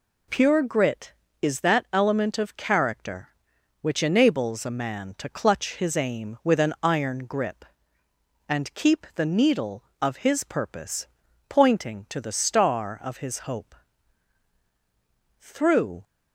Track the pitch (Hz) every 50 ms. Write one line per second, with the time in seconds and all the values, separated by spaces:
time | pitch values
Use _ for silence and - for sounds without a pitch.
0 | _ _ _ _ _ _ - - 254 277 302 311 277 226 - 220 202 156 - _
1 | - - _ _ _ _ _ _ - 151 135 - - 170 196 - - _ - 190
2 | 202 208 208 214 214 214 - - 214 - _ - - - 214 175 143 117 107 _
3 | _ - 92 92 - _ _ _ _ _ _ _ _ _ _ _ - 156 147 -
4 | 160 151 170 220 262 240 151 139 123 117 113 113 - 123 120 123 123 117 107 101
5 | 98 95 95 - - 139 _ - - 220 196 - - - - - 190 170 - 160
6 | 135 127 120 113 110 107 113 - _ 165 165 147 151 156 - _ - 165 165 151
7 | 143 135 127 127 131 120 - 139 127 101 - _ - _ _ _ _ _ _ _
8 | _ _ _ _ _ _ _ _ _ - 147 143 139 - _ - - 302 320 -
9 | - - _ - 160 156 170 208 262 311 285 160 117 104 98 104 _ _ _ _
10 | 139 139 131 - - 262 285 277 - _ - 151 113 - - 82 78 - - -
11 | - _ _ _ _ _ _ _ _ _ - 285 277 262 233 - - 123 107 101
12 | 104 _ - 147 110 110 104 - - - - 226 196 156 123 117 107 101 107 -
13 | - 131 127 - - 131 - - - - 127 104 - _ - _ _ _ _ _
14 | _ _ _ _ _ _ _ _ _ _ _ _ _ _ _ _ _ _ _ _
15 | _ _ _ _ _ _ _ _ _ - - - 294 339 330 240 143 98 87 87
16 | - _ _ _ _ _